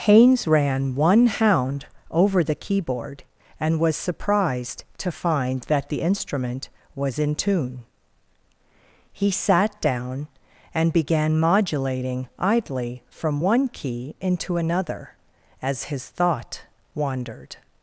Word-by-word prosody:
Haynes 235 +2 +8
ran 135 -4 +2
one 185 - +6
hound 150 - +2 0.2
over 185 +1 +4
the 155 -1 -1
keyboard, 140 -9 -4 0.4
and 160 +1 +1
was 160 -1 +2
surprised 170 -10 -1
to 180 - -3
find 130 -7 -1
that 145 -2 0
the 150 - -3
instrument 140 -8 -2 0.3
was 140 0 -3
in 150 0 +1
tune. 135 -11 -1 1.3
He 200 0 +1
sat 200 +2 +2
down, 130 -1 -2 0.5
and 165 0 +2
began 155 -1 +2
modulating 135 -8 +1
idly 130 - -1
from 150 -1 -3
one 235 +10 +3
key 130 - -7
into 180 -1 -1
another, 170 +1 -2 0.5
as 135 -1 -2
his 140 -4 -6
thought 175 -9 -2 0.3
wandered. 130 - -5
155 Hz, 115 wpm, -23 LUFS, 130-185 Hz, 1.3 s, Haynes